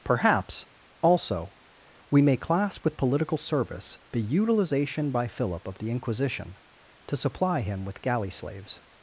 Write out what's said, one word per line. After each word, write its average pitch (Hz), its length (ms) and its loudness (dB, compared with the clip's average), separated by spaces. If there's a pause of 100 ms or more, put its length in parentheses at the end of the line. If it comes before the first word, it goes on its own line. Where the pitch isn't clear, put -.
Perhaps, 131 600 2 (380)
also, 104 520 2 (560)
we 143 120 8
may 139 140 6
class 190 460 0
with - 140 -2
political 147 400 0
service - 640 -2 (140)
the 120 80 0
utilization 151 920 0
by 120 160 0
Philip 95 400 -4
of 95 120 -10
the 110 120 -4
Inquisition 117 680 -4 (500)
to 147 100 -2
supply 180 440 0
him 98 240 -4
with 98 160 -8
galley 117 300 -2
slaves. - 500 -6 (220)